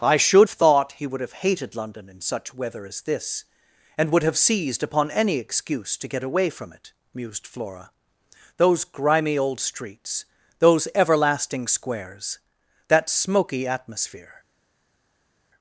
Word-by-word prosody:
I 155 - +5
should 200 +7 +8
thought 140 -6 +3
he 145 - -5
would 135 0 -7
have 125 - -9
hated 185 -11 -1
London 110 -3 -10
in 95 -1 -23
such 95 +6 -5
weather 120 -5 -8
as 100 - -8
this, - - -4 0.6
and 155 0 0
would 170 -1 +4
have 160 0 +1
seized 165 - +3
upon 150 0 -1
any 200 -5 +1
excuse 120 - -3
to - - -9
get 130 - -6
away 175 +7 0
from - - -14
it," - - -23 0.2
mused 115 -5 -9
Flora;" 95 -1 -12 0.7
those 175 -1 +4
grimy 150 +1 +1
old 135 -2 -2
streets, - - -5 0.4
those 165 -2 +6
everlasting 150 -7 +2
squares, 105 -4 -3 0.5
that 160 0 +4
smoky 175 -10 +1
atmosphere 125 -4 -6
140 Hz, 140 wpm, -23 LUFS, 120-160 Hz, 0.7 s, should